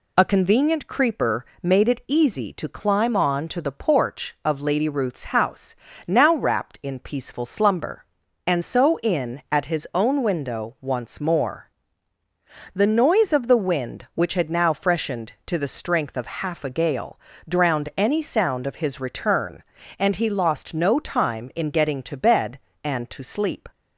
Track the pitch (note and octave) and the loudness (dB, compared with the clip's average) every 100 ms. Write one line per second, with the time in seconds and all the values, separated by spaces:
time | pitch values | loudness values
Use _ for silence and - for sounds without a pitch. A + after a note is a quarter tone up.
0 | _ - F#3 G3 F3+ A3+ D4+ D#4+ - - | _ 2 4 2 4 4 4 0 -4 0
1 | B3+ - A#2+ A2 - _ F3 F#3+ G#3+ B3 | 0 2 0 0 -4 _ 2 4 4 0
2 | - D4+ D4 D#3 G#2+ - D3+ - G#3 G3+ | 0 2 2 0 -6 -6 -8 -4 -2 0
3 | A#3+ A3 D3+ C#3 D#3+ F3 D3 - - D4 | 0 0 0 0 -4 -6 -6 -4 2 2
4 | A#2 - - - D3+ C#3 C#3+ D3 D#3 C#3+ | 2 -4 -12 -4 -4 -2 0 0 0 0
5 | C3 - - B3 F3 - - - - - | -2 -4 -2 0 -2 -4 -12 -12 -20 -16
6 | - G#3 D4+ D#4+ D3 G#2+ - - C#3 C3 | 0 4 4 4 0 0 -4 -10 -10 -10
7 | - C#3 - - A#2+ - G#3 F#3 - B1 | -6 -8 -6 -6 -8 0 2 2 -6 -10
8 | _ _ _ _ - F3 E3+ B3 C#4+ E4 | _ _ _ _ -2 0 2 4 4 2
9 | A3 D#3+ B2 C3 _ D3+ C#3 D#3 - F3 | 0 -2 -2 -8 _ -2 0 -4 -2 0
10 | A3 C#4+ A#3 F3 B2+ A2+ A2 _ C3 B2+ | 0 0 0 -2 -4 -4 -6 _ -4 -4
11 | A#2 - D3 E3 A2+ - - _ _ _ | -4 -4 0 2 0 -6 -18 _ _ _
12 | _ _ _ _ _ - - F#3 G3+ A3 | _ _ _ _ _ -20 -12 0 2 4
13 | C4 G4 G#4 D4 A#3 A#3+ F#3 D#3 A#2+ A#2+ | 4 4 4 2 4 4 4 -2 -2 -10
14 | - - F3 F#3 D#3 E3+ E3+ D3+ F#3 E3+ | -10 -2 0 0 0 2 0 2 0 0
15 | - A#2+ A2+ - - E3 C#3+ - - E3+ | -2 -6 -8 -14 -6 -4 -2 -4 0 -2
16 | C#3+ - A#2+ - F#3+ E3+ C3+ B2+ E3 B2 | 0 -6 -8 -8 -8 -6 -6 0 0 0
17 | - - - - - F3+ F3 D#3 C#3+ - | -6 -16 -20 -20 -4 2 4 2 -2 -2
18 | G#3+ D#4 D4+ A3+ E3 B2+ C3+ - D3+ C3+ | 0 0 0 0 0 -2 -4 -2 -4 -2
19 | C3 - A3 F3 F#2+ D2+ _ _ - - | -6 -4 0 0 -2 -12 _ _ -20 -2
20 | G3 F#3 A3 G3 F3 D3 - D#3+ F3 C#4 | -2 0 -2 0 0 0 -4 0 2 0
21 | - B3 D#3 A2+ B2 - D#3 D#3+ D#3 C#3 | 0 0 0 -2 -8 -6 -2 0 0 -2
22 | - C3+ A3 G3 A2 - _ _ D3+ C3 | -8 0 4 4 0 -10 _ _ -4 -4
23 | A#2+ - C3 - G#3 A#2+ - _ _ | -6 -8 -6 -2 -2 -4 -12 _ _